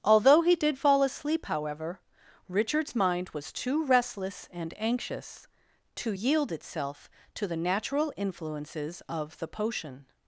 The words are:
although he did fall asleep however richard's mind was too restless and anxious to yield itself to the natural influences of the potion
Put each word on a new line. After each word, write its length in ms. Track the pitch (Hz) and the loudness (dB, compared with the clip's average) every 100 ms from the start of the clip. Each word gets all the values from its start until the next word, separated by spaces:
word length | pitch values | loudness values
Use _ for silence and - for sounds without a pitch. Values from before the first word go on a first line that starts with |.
although 380 | 208 214 233 311 | 6 6 8 8
he 140 | 339 | 6
did 220 | 349 302 262 | 4 2 2
fall 260 | 285 277 | 4 4
asleep 420 | 269 - 285 320 | 2 0 -2 -2
however 540 | - 156 151 151 160 190 _ _ - - - | -2 -2 -2 -4 -6 -8 _ _ -20 -20 -4
richard's 460 | 180 226 302 302 | -2 0 0 0
mind 340 | 240 190 180 180 | 0 2 0 -4
was 220 | 151 - | -8 -8
too 340 | - 247 294 | -6 -2 0
restless 640 | 294 254 240 - 190 - - | 4 4 4 -6 -6 -8 -12
and 220 | 175 180 - | -8 -8 -4
anxious 720 | 220 240 - 120 - - - _ _ _ _ | -2 -2 -2 -8 -8 -20 -20 _ _ _ _
to 180 | - 233 | -6 -4
yield 420 | 190 233 311 262 | -2 0 2 0
itself 560 | 160 - 160 139 147 - _ _ | -6 -6 -6 -6 -6 -18 _ _
to 120 | - 185 | -6 -4
the 100 | 165 | -2
natural 560 | 170 196 - 285 311 - | 0 -2 -2 -2 -2 -2
influences 880 | 196 - 156 151 151 156 147 - - | -6 -4 -6 -6 -6 -6 -6 -8 -8
of 300 | 160 151 - | -6 -6 -8
the 80 | 156 | -10
potion 600 | - 214 220 151 131 135 _ | -4 -4 -4 -10 -14 -18 _